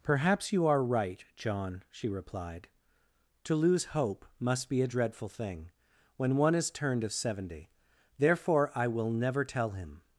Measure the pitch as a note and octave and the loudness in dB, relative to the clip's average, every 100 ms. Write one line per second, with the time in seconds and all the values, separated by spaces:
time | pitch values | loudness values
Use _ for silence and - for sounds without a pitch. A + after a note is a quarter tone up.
0 | - C#3+ E3 G3 - G3 D#3+ C#3+ B2 A#2+ | 0 2 2 2 0 2 4 4 4 2
1 | G2 F#2 - - A2+ G2+ F#2+ F#2 - - | 0 -6 -16 -6 -4 -2 -4 -8 -12 -6
2 | A2+ G2 - F#2+ F2 E2+ - _ _ _ | -4 -4 -6 -10 -8 -12 -16 _ _ _
3 | _ _ _ _ - D#3 E3 F3+ - D3+ | _ _ _ _ -2 2 4 2 0 -2
4 | A#2+ F#2+ - _ B2 B2+ - C3 C3 A#2+ | -2 -4 -12 _ -2 -2 -2 -2 0 0
5 | A#2 - G#2+ - G#2+ E2+ D#2+ _ _ _ | -2 -2 -12 -8 -8 -8 -14 _ _ _
6 | _ - C3 C3+ D3+ E3+ D#3+ - D3 B2 | _ -4 0 4 4 2 -2 -4 -2 -2
7 | A2 - A#2+ G2+ F#2+ D#2+ - _ _ _ | -2 -4 -4 -4 -8 -12 -16 _ _ _
8 | _ - D3 E3+ - D3+ C#3+ B2 A#2+ A#2 | _ 2 2 4 2 2 2 0 0 0
9 | A2+ A2+ B2+ C3+ C3 C3 A2+ G2 E2 D2 | 0 0 0 -2 -2 -2 -4 -4 -10 -14
10 | _ | _